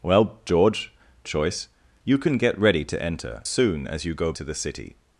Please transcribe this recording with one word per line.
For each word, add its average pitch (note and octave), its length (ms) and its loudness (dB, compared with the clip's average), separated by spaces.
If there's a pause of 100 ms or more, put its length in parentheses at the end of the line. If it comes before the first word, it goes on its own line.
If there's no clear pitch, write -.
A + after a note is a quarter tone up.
Well, G2 420 4
George, F#2 480 2 (300)
choice - 460 -4 (380)
you C#3 100 4
can C#3 200 0
get A#2 200 0
ready F#2 280 2
to - 180 -6
enter D2+ 440 -8
soon F2 400 0
as D2+ 180 -8
you E2 120 -4
go E2 160 -2
to D2+ 100 -10
the C#2+ 120 -8
city." A1 420 -10 (240)